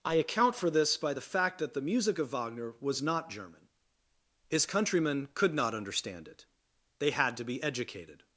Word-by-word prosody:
I 160 - 0
account 235 +10 +4
for 175 -7 0
this 155 0 +4
by 155 -2 -1
the 135 -2 -7
fact 185 -1 +1
that 155 - -4
the 140 - -3
music 210 - +1
of 150 -5 -1
Wagner 115 -1 -6
was 140 0 -2
not 165 +2 -1
German. 90 - -13 0.8
His 160 -1 +4
countrymen 165 -9 +1
could 195 0 +3
not 115 -7 0
understand 100 -5 -4
it. - - -22 0.5
They 145 0 +2
had 125 - +2
to 120 - -7
be 125 +2 -6
educated. 135 -6 -5
150 Hz, 185 wpm, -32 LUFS, 120-165 Hz, 0.8 s, account